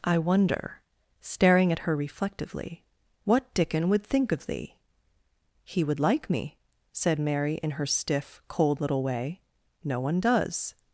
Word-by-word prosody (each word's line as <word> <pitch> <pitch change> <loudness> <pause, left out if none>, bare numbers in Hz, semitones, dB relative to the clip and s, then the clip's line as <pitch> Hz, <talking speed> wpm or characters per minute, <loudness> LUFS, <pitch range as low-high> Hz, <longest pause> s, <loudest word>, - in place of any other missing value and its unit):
I 175 -1 +3
wonder," 180 +3 +1 0.4
staring 185 -1 +5
at 165 - -1
her 160 - -1
reflectively, 170 +3 -6 0.4
"what 250 +4 +2
Dickon 165 -1 +1
would 205 +1 +3
think 265 +4 +1
of - - -2
thee?" - - -7 0.9
"He 175 -4 -1
would 150 -1 -2
like 230 - +2
me," - - -3 0.3
said 160 -3 0
Mary 150 +1 0
in 155 -1 -2
her 145 0 -4
stiff, 140 +1 -1
cold 150 -4 +1
little 140 -2 -1
way. 130 +7 -4 0.4
"No 130 -5 -2
one 150 +7 0
does." 240 +5 +1
165 Hz, 150 wpm, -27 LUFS, 145-190 Hz, 0.9 s, staring